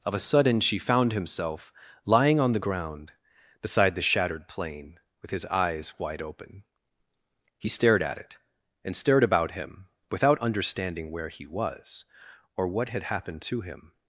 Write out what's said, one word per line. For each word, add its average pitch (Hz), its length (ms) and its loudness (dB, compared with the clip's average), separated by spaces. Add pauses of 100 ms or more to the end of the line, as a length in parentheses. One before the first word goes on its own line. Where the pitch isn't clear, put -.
Of 98 80 -2
a 101 60 -2
sudden 131 400 6
she 104 200 0
found 123 340 2
himself 82 580 -4 (340)
lying 135 340 4
on 127 140 2
the 107 60 0
ground 82 540 -6 (480)
beside 98 340 4
the 90 60 -4
shattered 85 460 -2
plane, 76 520 -10 (220)
with - 80 -16
his 92 160 -6
eyes 85 540 -2
wide 78 220 -6
open. 78 420 -14 (960)
He - 80 -4
stared 110 340 4
at 73 160 -4
it, - 200 -18 (460)
and 95 120 -6
stared 135 280 4
about 87 280 2
him, - 360 -12 (220)
without 139 300 2
understanding 92 720 -4
where 82 180 -8
he 71 180 -16
was, - 600 -8 (500)
or 92 100 0
what 98 220 -4
had - 160 -6
happened 87 380 -6
to 123 180 -4
him. 80 320 -14 (160)